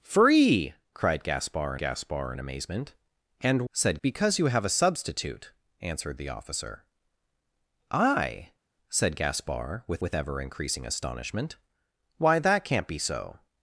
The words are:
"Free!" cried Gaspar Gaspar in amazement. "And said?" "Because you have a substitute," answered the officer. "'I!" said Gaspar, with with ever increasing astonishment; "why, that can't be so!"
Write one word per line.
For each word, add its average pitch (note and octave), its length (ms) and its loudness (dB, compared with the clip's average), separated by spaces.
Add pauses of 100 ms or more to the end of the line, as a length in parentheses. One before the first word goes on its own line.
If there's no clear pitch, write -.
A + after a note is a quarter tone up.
"Free!" A#3 720 6 (220)
cried D#2+ 280 0
Gaspar C#2+ 540 -2
Gaspar C2 540 -4
in C2 80 -8
amazement. C#2 560 -8 (460)
"And B2+ 300 2
said?" - 300 0
"Because F#3+ 380 2
you D#3 80 4
have A#2 180 2
a - 140 0
substitute," - 720 -2 (280)
answered D2 380 -6
the C#2+ 120 -8
officer. - 560 -10 (1040)
"'I!" C3 580 0 (380)
said E2+ 280 0
Gaspar, C#2+ 720 -4
with F2 160 -2
with F2 160 -2
ever C#2 260 -2
increasing C2+ 460 -6
astonishment; B1+ 680 -6 (600)
"why, D#3+ 220 4
that F#3+ 260 2
can't G#2 220 0
be D2+ 120 -6
so!" G1+ 400 -6 (240)